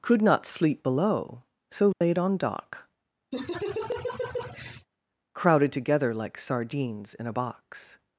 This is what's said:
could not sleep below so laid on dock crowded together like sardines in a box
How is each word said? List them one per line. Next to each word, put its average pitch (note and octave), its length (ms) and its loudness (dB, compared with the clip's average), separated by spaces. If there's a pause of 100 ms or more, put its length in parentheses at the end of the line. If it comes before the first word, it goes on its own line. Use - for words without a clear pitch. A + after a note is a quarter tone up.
could A#3+ 200 4
not F#3+ 240 6
sleep - 380 0
below C3+ 600 0 (280)
so - 180 2
laid E3+ 300 2
on F#3 200 0
dock - 500 -6 (2500)
crowded D3 400 4
together C3 420 0
like G#2+ 220 -6
sardines A#2 800 -4
in A#2 120 -8
a A2+ 60 -6
box - 680 -8 (220)